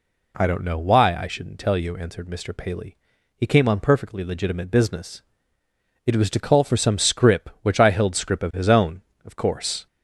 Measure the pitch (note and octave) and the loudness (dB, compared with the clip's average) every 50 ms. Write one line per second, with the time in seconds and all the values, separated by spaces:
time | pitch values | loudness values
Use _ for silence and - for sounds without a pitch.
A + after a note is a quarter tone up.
0 | _ _ _ _ _ _ _ - G2 F2 F2 F#2 F#2 F2+ E2+ D#2+ E2 F2+ A2 B2+ | _ _ _ _ _ _ _ -2 -2 0 0 -2 -2 -4 -4 -4 2 4 4 6
1 | A#2+ F#2+ F2 F#2+ F#2+ F2+ - - F2+ F#2+ G2+ - - G#2 G2 F2+ E2+ E2+ E2+ E2 | 6 4 0 -2 -8 -10 -10 -12 -12 -14 -14 -6 -2 -2 0 0 -2 -4 -8 -8
2 | E2+ E2+ - - F2 F2+ F2 E2+ - - - - - F#2+ F2+ F2 - F#2+ _ _ | -10 -10 -10 -12 -12 -10 -10 -10 -10 -12 -12 -10 -8 -8 -8 -8 -10 -16 _ _
3 | _ _ _ _ _ _ _ _ B2 - - D3 C3+ A#2 G#2+ G2+ - - C#3+ C3 | _ _ _ _ _ _ _ _ -4 2 2 4 4 4 0 0 2 2 2 2
4 | - - - G2 F#2 F2 F#2 E2+ G2+ F#2 F#2 F2 F2 F2+ G2+ A#2+ A#2 A2 G2 E2+ | 0 -10 -8 -8 -6 -6 -4 -4 -4 -4 -4 -6 -6 2 2 2 2 2 -4 -10
5 | F2 - - - _ _ _ _ _ _ _ _ _ _ _ _ _ _ _ _ | -12 -14 -18 -20 _ _ _ _ _ _ _ _ _ _ _ _ _ _ _ _
6 | _ - A#2 A2 G#2+ F#2+ - A#2 - - D3 C#3+ C#3+ - B2+ A2 - B2+ G#2+ F#2 | _ -2 2 2 0 0 0 -4 2 4 4 4 4 2 -2 0 2 0 0 2
7 | - - - - - A#2 F#2+ E2 _ - _ _ _ G#2+ F#2+ - A#2 G#2+ F2 G#2 | -2 -2 0 4 4 4 4 4 _ -16 _ _ _ -2 4 6 4 4 6 2
8 | G#2+ G2 F2+ - - - G2+ - - E2 - G2 F#2 G2 A#2 A2+ G2 D#2 E2+ F#2+ | 0 0 -2 -6 -4 -4 -4 -4 -4 -6 -4 -2 2 4 4 4 4 0 -4 -14
9 | _ _ _ _ _ G2+ - - - G2+ E2 - - - - - - _ _ _ | _ _ _ _ _ -20 -12 -4 -4 -4 -4 -4 -8 -8 -8 -10 -12 _ _ _